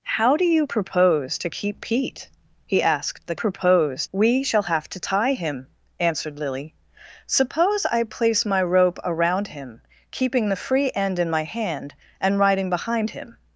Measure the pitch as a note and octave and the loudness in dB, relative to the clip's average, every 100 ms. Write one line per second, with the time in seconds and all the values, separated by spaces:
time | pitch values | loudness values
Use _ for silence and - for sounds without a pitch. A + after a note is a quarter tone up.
0 | - - A3+ D4+ F4+ D#4+ D4 A3+ F#3 F3+ | -8 0 2 4 2 2 2 -2 -2 4
1 | F#3 D#3 C3 - F3 - G3+ - - A#3+ | 4 4 -2 -6 -6 -6 -8 -8 -4 -2
2 | C4+ - - _ _ _ _ F#3 E3 D3 | -2 -10 -20 _ _ _ _ 0 2 0
3 | - - - E3 F3+ - F3+ F#3 D3+ C3 | -4 -10 -10 -4 -4 0 4 4 2 -2
4 | - G3 A3 C4 C4+ A3 G3 D#3+ - F#3 | -6 0 2 2 0 -2 0 -4 -4 -12
5 | - F#3+ B3 B3 E3 C3+ C3 _ _ _ | -2 0 0 0 -4 -6 -12 _ _ _
6 | E3+ D#3+ D#3 D3 C#3+ C3 D#3 _ _ _ | -2 -2 -8 -6 -4 -4 -8 _ _ _
7 | - - - - C4 D4+ F4+ G#4 - A#3 | -20 -20 -6 0 0 2 2 2 0 -2
8 | A3+ - A#3 A3+ G#3 F#3+ F3+ F#3 F#3 F3 | -2 0 0 0 0 0 4 4 4 2
9 | - E3 E3+ F#3 G3+ D3+ C3 A2+ _ _ | -6 0 0 0 -4 -8 -12 -14 _ _
10 | _ - B3+ B3+ G#3+ G3 - C4 C#4+ - | _ -4 0 0 0 -2 0 0 2 0
11 | G3 F3+ E3+ D#3+ D#3 A3+ G#3 C#3+ C#3 - | 0 0 0 0 -2 -4 -4 -4 -8 -14
12 | - _ G3 G3+ G3 G3 F#3 F3 - A#3 | -20 _ 0 4 4 2 0 -2 -2 -2
13 | G#3+ - - - _ | -2 -6 -14 -18 _